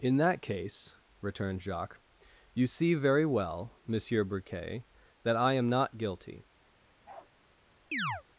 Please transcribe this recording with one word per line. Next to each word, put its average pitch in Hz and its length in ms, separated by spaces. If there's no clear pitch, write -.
"In 131 160
that 156 240
case," - 560
returned 95 400
Jacques, 92 380
"you 127 100
see 170 300
very 143 300
well, 98 600
Monsieur 110 380
Briquet, 95 600
that 117 160
I 127 160
am 123 160
not 123 300
guilty." - 480